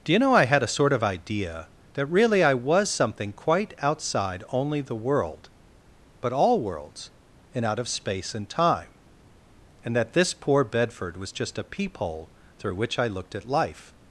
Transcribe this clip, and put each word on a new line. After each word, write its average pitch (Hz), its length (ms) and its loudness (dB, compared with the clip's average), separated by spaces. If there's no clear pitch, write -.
Do 151 100 0
you 202 60 4
know, 269 140 4
I 185 120 6
had 131 180 4
a 110 40 -2
sort 143 260 2
of 120 100 0
idea 92 640 -4
that 143 140 -4
really 196 360 4
I 139 120 6
was 156 340 2
something 107 440 0
quite 185 440 0
outside 107 720 -2
only 143 320 -2
the 131 140 -8
world, 110 560 -2
but 120 120 -2
all 190 280 4
worlds, 82 500 -8
and 123 100 -2
out 107 140 0
of 120 100 -4
space - 460 -6
and 104 160 -8
time, 143 440 0
and 117 120 -4
that 117 180 0
this 180 200 2
poor 143 300 2
Bedford 117 540 -2
was 95 140 -10
just - 280 -6
a 101 40 -8
peephole 85 680 -8
through 95 180 -6
which 110 220 -2
I 123 100 0
looked 95 280 -8
at 101 100 -10
life? 123 500 -4